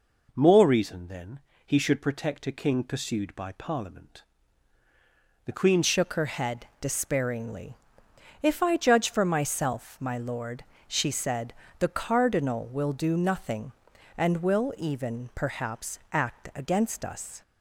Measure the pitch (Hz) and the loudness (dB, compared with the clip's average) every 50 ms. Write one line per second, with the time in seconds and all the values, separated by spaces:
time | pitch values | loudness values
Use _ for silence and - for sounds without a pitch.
0 | _ _ _ _ _ - _ 123 135 165 190 214 208 147 127 113 101 - - 90 | _ _ _ _ _ -12 _ 6 8 10 10 10 10 8 6 4 2 0 -6 -12
1 | 87 87 95 90 87 95 127 139 _ _ _ _ _ - 147 139 - - 143 143 | -12 -12 -12 -12 -12 -14 -16 -18 _ _ _ _ _ 0 0 2 4 2 0 2
2 | - 147 139 - - 156 - - - 139 131 - - 151 127 127 123 - 139 135 | 0 -4 -4 -2 -6 -6 -6 -4 -10 -10 -10 -2 -2 0 0 0 -2 -4 -6 -6
3 | - - 120 104 101 95 - - 95 95 98 - - - 160 131 104 90 92 85 | -4 -4 -4 -4 -4 -6 -8 -12 -12 -12 -12 -12 -8 -6 -6 -6 -6 -8 -14 -18
4 | - - _ - _ _ _ _ _ _ _ _ _ _ _ _ _ _ _ _ | -20 -20 _ -20 _ _ _ _ _ _ _ _ _ _ _ _ _ _ _ _
5 | _ _ _ _ _ _ _ _ _ - - - - 190 190 175 156 - - 190 | _ _ _ _ _ _ _ _ _ -10 -4 2 4 4 6 6 4 2 2 2
6 | 170 - - 170 156 131 - - 135 120 120 120 - - _ _ - 139 - - | 0 0 0 -4 -2 -2 -2 -4 -4 -4 -4 -8 -12 -20 _ _ -6 -6 -4 -4
7 | - _ 147 135 127 123 123 117 113 117 110 92 90 - - _ _ _ _ - | -4 _ 0 0 0 0 -4 -4 -8 -8 -10 -10 -12 -14 -16 _ _ _ _ -20
8 | _ _ _ - - - - - - 302 302 - 359 349 339 330 - 254 233 233 | _ _ _ -20 -20 -20 -12 0 0 0 2 2 2 2 2 4 6 6 6 6
9 | 226 - - 220 196 175 170 151 151 - - - 156 131 120 117 - - - _ | 4 2 0 0 2 2 2 0 0 -2 -2 -2 0 -2 -2 -4 -8 -16 -14 _
10 | 131 127 123 120 120 123 123 120 117 117 123 127 - _ - - _ _ - - | -6 -4 -4 -4 -4 -6 -6 -6 -6 -8 -10 -12 -14 _ -20 -20 _ _ -4 -2
11 | - 147 131 - - 139 123 117 117 120 - - - - - - 180 170 _ - | -2 -2 -2 -2 -2 -2 -2 -4 -6 -8 -12 -20 -20 -20 -4 -2 -2 -2 _ -6
12 | - - 226 240 247 254 208 170 143 135 117 113 110 113 123 139 147 147 139 135 | -2 2 2 4 4 4 2 2 0 0 -2 -4 -6 -6 -4 -2 -2 -2 -2 0
13 | 160 160 165 175 175 190 190 - - - 113 107 110 131 - _ _ _ _ - | 0 0 0 2 2 0 -2 -2 -4 -6 -6 -6 -6 -12 -16 _ _ _ _ -20
14 | - - - - 165 175 175 165 170 185 196 208 240 277 - - 175 156 143 123 | -20 -16 -4 0 0 2 2 2 2 2 2 2 0 -2 -4 -4 -4 -4 -2 -2
15 | 135 117 117 117 123 123 _ - 151 139 - - 131 113 113 - - - - - | -4 -6 -6 -6 -10 -10 _ -6 -6 -4 -4 -4 -6 -6 -6 -8 -10 -12 -12 -14
16 | - _ - 156 131 113 - - _ - _ - 131 - 175 202 226 - - - | -14 _ 0 0 0 0 -4 -12 _ -14 _ -10 -2 0 2 2 2 0 -2 -8
17 | - 95 - - - - - - _ _ _ _ | -8 -10 -8 -12 -14 -14 -16 -18 _ _ _ _